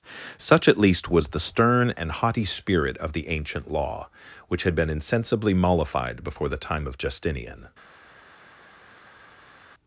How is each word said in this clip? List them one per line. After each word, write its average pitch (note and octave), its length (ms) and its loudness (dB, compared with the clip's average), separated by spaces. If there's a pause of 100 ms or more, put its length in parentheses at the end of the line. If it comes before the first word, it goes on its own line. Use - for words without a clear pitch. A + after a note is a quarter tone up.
(360)
Such, - 300 4
at - 120 6
least, G2 300 4
was D#2+ 180 4
the E2+ 120 -6
stern A#2+ 520 2
and D#2+ 200 -6
haughty A2+ 360 -2
spirit D2+ 520 0
of D#2 160 -8
the D#2 140 -6
ancient D2+ 420 -6
law, - 400 -4 (380)
which - 160 -2
had F2 120 2
been D#2+ 140 0
insensibly G#2+ 640 0
mollified D2+ 720 0
before C#2 260 -4
the C2+ 80 -4
time D2 300 -6
of C2 100 -10
Justinian. C2+ 720 -6 (2250)